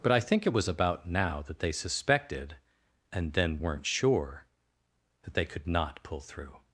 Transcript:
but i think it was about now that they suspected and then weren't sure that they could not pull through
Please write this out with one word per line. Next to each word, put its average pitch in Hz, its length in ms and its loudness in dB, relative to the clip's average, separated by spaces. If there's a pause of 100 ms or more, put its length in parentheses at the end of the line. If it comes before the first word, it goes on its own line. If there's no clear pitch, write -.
but 120 100 4
i 123 80 8
think 208 260 2
it - 80 2
was 107 140 2
about 87 400 0
now 85 360 0
that - 160 -10
they 85 120 0
suspected 76 840 -2 (560)
and 85 220 -2
then 82 280 2
weren't 76 260 -4
sure 76 600 0 (800)
that - 100 -14
they 87 120 0
could 73 220 -10
not 85 360 -2
pull 76 180 -10
through - 380 -16 (140)